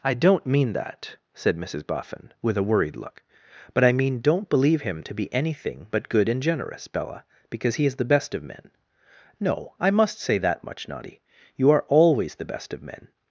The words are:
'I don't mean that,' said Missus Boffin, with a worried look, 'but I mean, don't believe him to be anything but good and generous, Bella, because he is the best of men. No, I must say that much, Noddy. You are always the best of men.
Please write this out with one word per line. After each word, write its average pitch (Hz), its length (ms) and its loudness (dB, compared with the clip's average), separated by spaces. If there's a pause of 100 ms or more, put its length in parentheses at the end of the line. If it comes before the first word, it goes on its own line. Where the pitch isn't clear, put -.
'I 135 120 0
don't 175 300 4
mean 135 280 2
that,' - 440 -10 (160)
said 87 240 0
Missus 82 260 -8
Boffin, - 480 -8 (100)
with 110 160 -2
a 101 60 0
worried 98 320 0
look, - 260 -14 (520)
'but 127 100 4
I 123 80 6
mean, 131 280 0
don't 165 300 0
believe 143 320 2
him 82 220 -6
to - 100 -12
be 104 180 -6
anything 131 600 -4
but - 180 -2
good 104 180 4
and 123 140 0
generous, 151 460 -4
Bella, - 360 -6 (280)
because 120 240 -2
he 147 100 0
is 131 120 0
the 123 80 0
best 135 280 2
of 76 100 -6
men. - 280 -16 (680)
No, - 400 -2
I 190 120 2
must 208 280 2
say - 200 0
that 87 240 0
much, - 240 -12
Noddy. - 340 -12 (340)
You 131 140 4
are 151 180 4
always 143 480 4
the - 100 -8
best - 280 -8
of 67 80 -10
men. - 280 -16 (220)